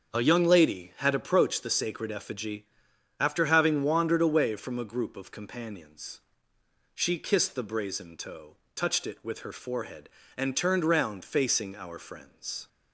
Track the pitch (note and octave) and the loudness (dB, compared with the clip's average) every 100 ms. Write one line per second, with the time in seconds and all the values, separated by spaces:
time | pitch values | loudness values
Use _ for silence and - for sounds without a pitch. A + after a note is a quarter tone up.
0 | _ A#2+ A#2+ F3 E3+ F3+ D3+ F#2+ F2 - | _ 2 4 6 8 8 8 2 -10 0
1 | C#3 C3+ - F#3 D3 - A2+ - A2+ - | 0 0 2 4 4 0 -4 -2 -2 -4
2 | A2 G#2 - G#2 G#2+ G#2 _ _ _ _ | -6 -6 -8 -8 -6 -8 _ _ _ _
3 | _ _ D3 - D#3+ D#3+ D#3 D3 C#3 D#3+ | _ _ -2 0 4 4 4 2 2 2
4 | E3 E3 E3 D3+ B2+ G#2+ - B2 A2+ A#2+ | 2 2 4 4 2 -2 -6 -6 -4 -4
5 | A2+ G2+ F#2+ - G2+ B2 A2+ G2 D2+ D2+ | -4 -6 -12 -12 -12 -10 -10 -10 -14 -16
6 | - - _ _ _ _ _ _ _ - | -16 -16 _ _ _ _ _ _ _ -4
7 | - F3 - F#3+ - - G#2 A2 G2+ F#2 | -2 -2 0 2 2 -4 -4 -4 -4 -6
8 | F2 E2 - E2 D2+ _ _ - E3+ - | -10 -12 -12 -12 -16 _ _ -6 -2 -2
9 | A#2 - A2 A2 A2 - - B2 G2 D#2+ | -4 -8 -8 -8 -10 -10 -6 -6 -6 -12
10 | D2+ - - - C3+ C3 F3+ F#3 D#3+ E3 | -18 -20 -16 -6 -4 0 0 2 4 2
11 | A#2+ G2 - D3+ C3 - G2+ G2+ F2+ E2+ | 2 -4 -2 0 2 0 -2 -8 -10 -12
12 | - E2 C2+ _ - - - _ _ | -12 -16 -16 _ -12 -12 -14 _ _